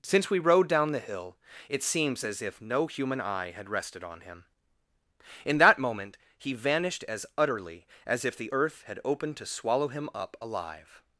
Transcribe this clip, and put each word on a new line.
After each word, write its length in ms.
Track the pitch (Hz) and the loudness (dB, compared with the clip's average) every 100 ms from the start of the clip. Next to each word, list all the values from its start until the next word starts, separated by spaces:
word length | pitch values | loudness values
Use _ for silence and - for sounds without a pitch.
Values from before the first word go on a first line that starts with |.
Since 260 | - 196 190 | 4 2 4
we 100 | 190 | 2
rode 280 | 165 180 175 | 6 6 6
down 240 | 160 151 | 4 2
the 80 | 139 | -2
hill, 380 | - 98 90 - _ - - | -4 -8 -8 -16 _ -20 -6
it 140 | 143 | -2
seems 400 | - 165 147 123 | 0 0 0 -2
as 180 | 110 101 | -4 -4
if 200 | 113 - | -6 -8
no 260 | 110 127 160 | -2 0 0
human 340 | - 135 131 | -2 -4 -2
eye 300 | 101 98 90 | -2 -4 -6
had 180 | 87 98 | -10 -4
rested 340 | 101 - 92 | -4 -4 -12
on 180 | 87 85 | -12 -12
him. 240 | 92 87 _ _ _ _ _ _ _ _ - - | -14 -18 _ _ _ _ _ _ _ _ -20 -8
In 140 | - 147 | -2 8
that 200 | 175 202 | 8 8
moment 380 | 131 104 98 - _ | 0 -4 -10 -16 _
he 180 | _ 139 | _ -8
vanished 500 | 120 135 156 180 - - | -2 0 2 0 -6 -6
as 180 | 107 - - | -8 -6 0
utterly 480 | 151 113 87 85 _ - | 2 2 -6 -14 _ -16
as 200 | - 120 | -2 0
if 100 | 123 | 0
the 140 | - 113 | -4 -4
earth 360 | 135 156 - - | 0 0 -2 -12
had 140 | 101 | -6
opened 340 | - 143 151 147 | -2 -2 -2 -8
to 80 | - | -10
swallow 420 | - 113 127 147 | -4 0 2 0
him 200 | 143 147 | -4 -8
up 240 | 107 92 - | -8 -10 -10
alive." 640 | 113 104 85 78 78 - _ | -6 -6 -6 -12 -18 -20 _